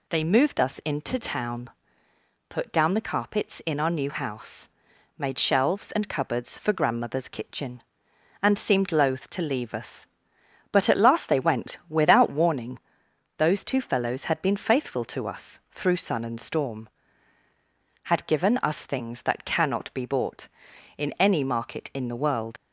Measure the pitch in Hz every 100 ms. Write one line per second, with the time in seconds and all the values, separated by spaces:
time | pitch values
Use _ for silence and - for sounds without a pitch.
0 | _ 165 160 214 294 - 131 - - 147
1 | - 247 - 139 120 120 123 _ _ _
2 | _ _ _ _ _ - - 165 160 202
3 | - 135 - 214 - - - 143 160 170
4 | 139 147 127 107 - - - _ _ _
5 | _ - 139 131 - 139 139 196 - -
6 | 208 - 135 120 120 - - 190 135 117
7 | 120 131 - - - - 131 123 _ _
8 | _ _ _ _ 208 202 - 190 190 156
9 | 139 131 - - 160 131 123 110 - -
10 | - _ _ _ _ _ _ 202 214 -
11 | 220 320 - 135 160 127 - - _ 156
12 | 151 214 240 143 170 139 117 127 _ _
13 | _ _ _ - 156 196 - 262 - 131
14 | 120 131 - 160 190 202 - 254 - 123
15 | 117 139 104 - - - _ - 185 180
16 | - 123 117 113 - 160 135 107 110 _
17 | _ _ _ _ _ _ _ _ _ _
18 | - 170 - 147 185 247 151 - - 131
19 | 117 117 - - - - 151 120 - -
20 | 120 135 101 - - _ - - - -
21 | 147 - 196 175 135 120 113 113 - 139
22 | 123 120 147 123 110 - _